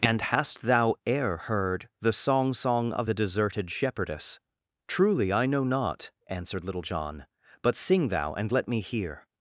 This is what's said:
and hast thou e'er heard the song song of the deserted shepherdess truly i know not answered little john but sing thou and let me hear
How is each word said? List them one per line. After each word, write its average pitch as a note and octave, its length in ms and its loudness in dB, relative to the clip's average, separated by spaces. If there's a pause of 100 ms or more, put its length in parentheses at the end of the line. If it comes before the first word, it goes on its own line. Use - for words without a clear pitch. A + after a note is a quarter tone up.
and A2+ 200 2
hast - 400 -2
thou A#2 320 4 (120)
e'er A#2+ 300 0
heard F#2+ 540 -2 (100)
the A2 140 2
song C3 400 2
song A#2+ 400 0
of A2+ 140 -2
the A2 100 0
deserted G2+ 560 0
shepherdess - 680 -4 (480)
truly E3+ 460 2
i A#2 140 2
know C#3 160 2
not B2+ 480 -2 (160)
answered F2+ 360 -6
little F2+ 200 -4
john D2+ 420 -6 (380)
but A#2+ 120 4
sing F3 340 2
thou D#2 260 0
and G#2 160 -2
let B2 160 2
me A#2 120 0
hear F#2 460 -6 (160)